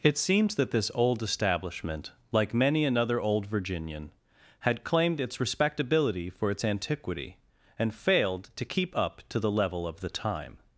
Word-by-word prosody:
It 150 -1 +6
seems 205 +5 +4
that 140 -9 +1
this 110 -3 +2
old 120 -1 +3
establishment, 90 -7 -2 0.2
like 110 -1 +2
many 140 +5 +4
another 120 -2 +2
old 105 -1 +1
Virginian, 85 -7 -5 0.5
had 120 -1 +1
claimed 165 -1 +2
its 125 -1 -4
respectability 130 - +1
for 100 +3 -2
its 100 +2 -2
antiquity, 105 - -3 0.4
and 110 -1 0
failed 110 - +2
to - - -5
keep 185 -2 -2
up - - -1
to 115 - -2
the 110 0 +1
level 95 -4 0
of 80 -1 -7
the - - -5
time. - - -5
110 Hz, 160 wpm, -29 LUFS, 95-140 Hz, 0.5 s, It